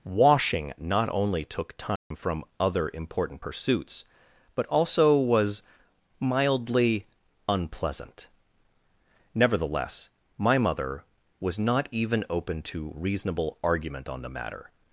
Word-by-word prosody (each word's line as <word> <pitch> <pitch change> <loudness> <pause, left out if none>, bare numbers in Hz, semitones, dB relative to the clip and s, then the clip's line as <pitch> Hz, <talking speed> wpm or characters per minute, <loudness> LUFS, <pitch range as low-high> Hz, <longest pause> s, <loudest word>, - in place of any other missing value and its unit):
Washing 95 - +5
not 100 +8 +1
only 100 -6 0
took - - -7
time 75 - -5
from 80 0 -4 0.2
other - - +1
important 80 0 -5
pursuits, - - -1 0.5
but - - -1
also 155 -2 +6
was 110 -6 +3 0.6
mildly 125 -4 +2 0.4
unpleasant. 85 -5 -3 1.1
Nevertheless, - - +1 0.3
my 115 +6 +4
mother 70 - -1 0.4
was 95 +3 -2
not 120 +6 +2
even 115 -1 0
open 85 -1 -3
to 75 -2 -6
reasonable 95 -1 -2
argument 80 -6 -1
on 65 -1 -7
the 60 - -9
matter. - - -9
100 Hz, 110 wpm, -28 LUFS, 80-120 Hz, 1.1 s, also